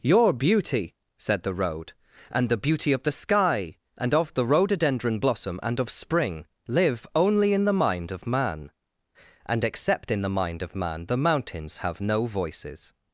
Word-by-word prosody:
'Your 210 Hz, -, +6 dB
beauty,' 135 Hz, -, +1 dB, 0.2 s
said -, -, 0 dB
the 95 Hz, -, -2 dB
road, 85 Hz, -4 st, -4 dB, 0.4 s
'and 125 Hz, -1 st, +1 dB
the 120 Hz, -, +2 dB
beauty 150 Hz, +5 st, +1 dB
of 135 Hz, -1 st, +1 dB
the 150 Hz, -, +1 dB
sky, 155 Hz, -, +1 dB, 0.2 s
and 125 Hz, +3 st, -2 dB
of 155 Hz, 0 st, +2 dB
the 125 Hz, -, +1 dB
rhododendron 145 Hz, -, +2 dB
blossom 100 Hz, -8 st, -1 dB
and 115 Hz, +2 st, -2 dB
of 125 Hz, -, -1 dB
spring, 135 Hz, -, -1 dB, 0.2 s
live 120 Hz, -1 st, +1 dB
only 205 Hz, +5 st, +4 dB
in 200 Hz, 0 st, +3 dB
the 205 Hz, -, +3 dB
mind 90 Hz, -, 0 dB
of 95 Hz, -, -9 dB
Man, 120 Hz, -, -2 dB, 0.7 s
and -, -, -1 dB
except -, -, 0 dB
in 100 Hz, -2 st, 0 dB
the 95 Hz, -, -1 dB
mind 95 Hz, -3 st, -2 dB
of 90 Hz, -, -7 dB
Man 85 Hz, -3 st, -5 dB
the 125 Hz, -, -1 dB
mountains 130 Hz, -, 0 dB
have -, -, -5 dB
no 105 Hz, +3 st, 0 dB
voices. 100 Hz, -5 st, -5 dB
120 Hz, 175 wpm, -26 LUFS, 95-155 Hz, 0.7 s, Your